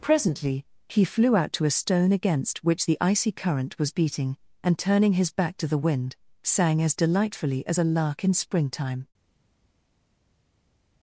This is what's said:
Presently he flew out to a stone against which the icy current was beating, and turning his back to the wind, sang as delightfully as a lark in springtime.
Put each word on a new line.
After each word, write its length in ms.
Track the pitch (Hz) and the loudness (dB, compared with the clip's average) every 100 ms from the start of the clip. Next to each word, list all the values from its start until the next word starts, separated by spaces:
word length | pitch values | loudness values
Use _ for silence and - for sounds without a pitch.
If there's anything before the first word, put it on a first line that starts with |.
Presently 640 | - 302 196 143 143 135 - - - | 2 2 2 -2 -4 -4 -8 -20 -2
he 160 | 214 | 2
flew 320 | 185 - 247 214 | 2 2 4 4
out 160 | 151 | 0
to 120 | - | 0
a 60 | 151 | 0
stone 400 | - - 180 180 | 0 0 2 4
against 540 | 196 196 147 - - | 2 2 0 -2 -2
which 220 | 165 160 | -2 0
the 120 | - 156 | 0 2
icy 340 | 175 208 226 | 2 2 -2
current 440 | - 185 139 131 - | -4 -2 -2 -4 -4
was 140 | 147 | -4
beating, 480 | - 156 - 131 135 - - | 0 -2 -2 -6 -6 -14 -4
and 160 | 180 170 | -2 0
turning 340 | 190 202 208 | 2 2 4
his 180 | 185 180 | 2 0
back 260 | - 170 - | 0 -4 -4
to 100 | 147 | -2
the 140 | 147 | 0
wind, 340 | 160 135 127 - - - | 0 -2 -4 -10 -20 -10
sang 380 | - - 170 156 | -4 0 2 2
as 140 | 160 | 0
delightfully 720 | - 165 180 214 - 147 131 - | 0 0 2 -2 -2 -4 -4 -2
as 120 | 175 | -2
a 60 | |
lark 400 | 165 160 156 143 | 0 0 -2 -2
in 100 | 190 | -2
springtime. 720 | 180 - 180 139 - 131 127 139 _ _ _ _ _ _ _ _ _ _ _ _ _ _ _ _ _ _ _ _ | -2 -2 -2 -2 -4 -6 -6 -12 _ _ _ _ _ _ _ _ _ _ _ _ _ _ _ _ _ _ _ _